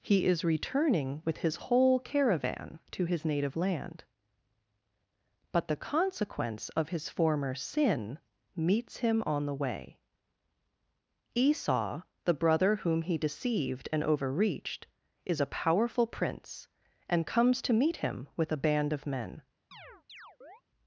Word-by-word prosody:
He 195 -2 +3
is 180 -3 +3
returning 160 - +1
with 160 - -1
his 165 0 -1
whole 255 +1 +5
caravan 245 - -1
to 180 - -1
his 170 -2 -2
native 145 -3 -1
land. 175 -1 -3 1.5
But 170 - +1
the 155 - 0
consequence 210 - -2
of 160 -1 -1
his 170 -3 -4
former 150 -5 +1
sin 140 - 0 0.4
meets 190 +8 0
him 225 -2 +2
on 145 -1 0
the 145 - -2
way. 135 -7 -5 1.4
Esau, 275 +5 +1 0.2
the 175 - +4
brother 165 +6 +3
whom 165 -4 0
he 170 -1 -1
deceived 150 - -2
and 155 -1 +1
overreached, 150 +7 -1 0.4
is 175 -4 -1
a 140 - +3
powerful 220 - +1
prince, - - -6 0.4
and 170 -2 +1
comes 245 +2 +3
to 245 - +1
meet 295 +9 +3
him 130 - -4
with 160 -2 -1
a 155 - +1
band 150 +1 +1
of 145 - -6
men. 130 -5 -5
165 Hz, 130 wpm, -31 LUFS, 150-225 Hz, 1.5 s, whole